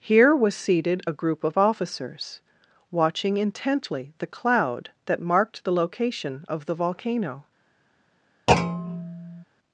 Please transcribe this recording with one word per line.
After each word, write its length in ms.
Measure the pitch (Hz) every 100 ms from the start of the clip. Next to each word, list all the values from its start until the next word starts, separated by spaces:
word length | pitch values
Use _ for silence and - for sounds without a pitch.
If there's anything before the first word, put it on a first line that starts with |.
Here 320 | - 220 262
was 200 | 302 214
seated 480 | - - 170 165 180
a 60 | 175
group 320 | 151 165 156
of 140 | 156 190
officers, 800 | 208 226 175 - 131 147 - - _ _ _ _ _
watching 480 | 170 160 - 196 202
intently 760 | 208 - 269 277 - 139 131 _
the 80 | 170
cloud 640 | - 240 240 143 120 - _ -
that 140 | 170
marked 440 | 170 180 220 -
the 80 | -
location 720 | 175 170 - 240 - 143 135 -
of 200 | 156 147
the 80 |
volcano. 720 | 165 175 180 226 240 170 131 - _ _ _ _ _ _ _ _ _ - - - 175 175 - - 170 170 170 175 _ _